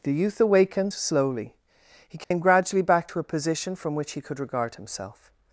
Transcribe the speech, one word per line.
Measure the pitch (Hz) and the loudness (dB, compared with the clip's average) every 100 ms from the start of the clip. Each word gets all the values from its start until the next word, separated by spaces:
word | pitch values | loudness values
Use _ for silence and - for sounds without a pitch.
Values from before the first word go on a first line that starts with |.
The | 139 | -2
youth | 143 202 - | 0 -2 2
awakened | 226 190 190 - 196 | 4 6 4 0 -4
slowly. | - - 151 135 123 110 _ _ _ _ - _ | -4 -2 0 0 -2 -8 _ _ _ _ -20 _
He | 160 | -20
came | - 175 | -6 0
gradually | 175 185 185 190 | 4 4 4 0
back | 180 170 - | 4 2 2
to | 175 | -8
a | |
position | 151 160 156 160 - 185 | -4 -4 -2 -4 -6 -6
from | 160 | -4
which | 147 147 | -4 -6
he | 151 | -10
could | - 139 | -10 -8
regard | 135 127 117 | -6 -4 -4
himself. | - 101 - 98 - _ _ _ | -8 -14 -10 -12 -14 _ _ _